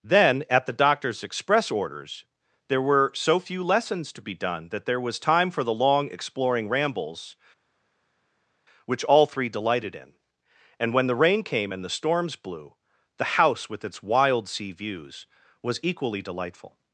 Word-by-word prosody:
Then, 150 -8 +5
at 125 +1 +4
the - - -5
doctor's 145 +1 +2
express - - +1
orders, - - -6 0.4
there 130 -1 +2
were 135 0 +4
so 160 +2 +2
few 180 0 -6
lessons 195 - -1
to - - -17
be 100 - -8
done, 85 -1 -6
that 105 - -7
there 125 0 -1
was 120 -2 -5
time 175 +3 +3
for 175 - -2
the 115 -2 -1
long 140 +4 +2
exploring 125 -5 -3
rambles, 130 - -3 1.5
which - - -3
all 150 +1 +7
three 135 -4 -4
delighted 115 +2 -2
in. - - -17 0.7
And 115 0 -1
when 130 0 +3
the 125 - 0
rain 180 - +4
came 100 - -3
and 95 0 -8
the 90 - -9
storms 165 - -1
blew, 85 -7 -13 0.4
the - - -1
house, - - +4
with - - -11
its - - -10
wild 130 -6 +2
sea 100 0 -7
views, 90 -7 -11 0.4
was 120 0 -3
equally 145 - -3
delightful. 90 -1 -10
125 Hz, 165 wpm, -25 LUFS, 105-150 Hz, 1.5 s, all